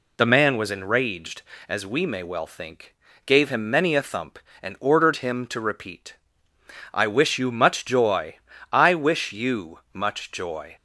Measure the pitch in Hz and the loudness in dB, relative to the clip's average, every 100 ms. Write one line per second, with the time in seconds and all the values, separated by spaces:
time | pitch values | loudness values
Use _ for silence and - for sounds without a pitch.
0 | _ - 117 127 147 120 104 98 95 117 | _ -2 4 6 4 2 -4 -4 0 0
1 | 123 87 82 - _ - - 101 98 131 | 0 -8 -14 -18 _ -20 -8 -8 -4 -4
2 | 180 98 87 87 78 - 80 80 - _ | -4 -6 -6 -8 -8 -12 -16 -16 -20 _
3 | _ _ - 139 139 123 107 139 180 143 | _ _ 2 4 4 -2 0 0 2 0
4 | - 92 80 - _ - 92 98 135 160 | -2 -8 -8 -16 _ -14 -14 -4 2 6
5 | 160 143 127 123 123 120 110 101 92 85 | 4 2 -4 -4 -6 -4 -4 -6 -12 -16
6 | - - _ _ _ _ - - - - | -20 -20 _ _ _ _ -20 -20 -8 0
7 | 107 107 160 - 127 117 151 - - 127 | 2 4 2 0 -4 2 2 2 -2 2
8 | 113 90 78 - _ - - 127 160 175 | 2 0 -4 -16 _ -20 -2 4 4 4
9 | 147 160 - 104 127 117 82 82 _ 95 | 0 0 -4 -4 -2 -2 -6 -16 _ -4
10 | 104 - - - 90 78 76 - | -4 -4 -14 -8 -8 -8 -12 -20